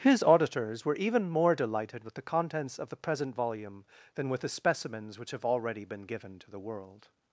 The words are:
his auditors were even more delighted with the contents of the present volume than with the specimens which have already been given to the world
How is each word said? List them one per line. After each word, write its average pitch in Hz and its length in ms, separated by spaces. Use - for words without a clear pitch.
his 254 220
auditors 131 640
were 147 100
even 214 320
more 165 260
delighted 110 500
with 110 100
the 135 80
contents 160 580
of 151 80
the - 80
present 139 400
volume 107 480
than 135 160
with 127 100
the - 100
specimens 110 720
which 120 140
have 127 120
already 113 400
been 101 180
given 95 360
to - 100
the 101 120
world 98 480